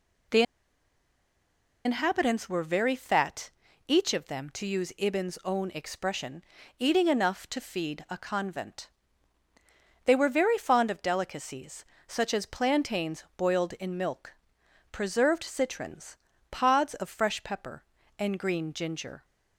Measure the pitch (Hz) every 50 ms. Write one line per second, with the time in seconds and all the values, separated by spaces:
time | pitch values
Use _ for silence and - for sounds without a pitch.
0 | _ _ _ _ _ _ - 226 233 - _ _ _ _ _ _ _ _ _ _
1 | _ _ _ _ _ _ _ _ _ _ _ _ _ _ _ _ _ 240 240 233
2 | 294 330 381 370 339 247 226 214 - - 185 175 165 156 175 190 220 254 262 247
3 | - - 190 160 139 151 - - - - _ _ _ _ _ _ _ - 277 349
4 | 392 - - 165 147 - 147 135 139 147 - - 208 196 196 190 180 175 - -
5 | 196 202 196 196 185 180 175 - - 185 190 196 190 190 - 156 - - - _
6 | - 190 196 - - 127 135 170 _ _ - - - - _ _ 240 277 320 370
7 | 359 330 294 233 196 180 190 - - _ - 262 - - - 185 165 151 151 -
8 | - - 185 180 - - 214 202 196 196 165 143 104 104 - - - - _ _
9 | _ _ _ _ _ _ _ _ _ _ _ _ _ _ _ _ _ _ _ _
10 | _ - 254 262 285 285 247 302 349 427 466 415 - - 254 240 233 220 196 -
11 | - 180 175 190 185 - - 147 - - 143 131 131 151 - - - _ _ _
12 | _ - - - 226 - - 214 196 _ - - 247 254 285 294 277 - 226 180
13 | 165 160 160 - - _ _ - 180 180 180 180 180 175 175 - 190 185 180 180
14 | 190 165 131 _ - - _ _ _ _ _ _ _ _ _ _ _ _ - -
15 | 208 190 - 233 254 294 330 320 - - - - 262 254 - - 120 - 160 151
16 | - - - _ _ _ _ _ _ _ - - 254 254 262 277 302 285 - -
17 | 190 - - - 226 208 - - _ - 202 - - - - - _ _ _ _
18 | _ _ _ - 208 202 196 180 - 190 180 165 160 156 147 - 170 160 160 156
19 | - - - 147 _ _ _ _ _ _ _